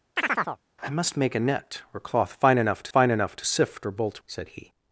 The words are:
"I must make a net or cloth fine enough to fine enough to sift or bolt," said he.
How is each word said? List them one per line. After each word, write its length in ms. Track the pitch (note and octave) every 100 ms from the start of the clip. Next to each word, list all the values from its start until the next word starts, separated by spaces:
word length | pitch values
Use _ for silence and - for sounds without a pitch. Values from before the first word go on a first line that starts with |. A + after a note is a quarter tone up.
| _ - D4+ A#3+ F3 C3 _ _
"I 80 | -
must 280 | D3+ E3+ -
make 180 | C3 A2
a 40 |
net 420 | A#2+ C#3 - - -
or 60 | G2+
cloth 380 | - A#2+ F#2+ -
fine 200 | C3+ B2
enough 240 | A2 G2
to 100 | -
fine 200 | C3 B2+
enough 240 | A2 G2 -
to 100 | -
sift 400 | - D3 - G#2+
or 40 |
bolt," 320 | G2 A2 - -
said 220 | - D#2+
he. 240 | - - _ _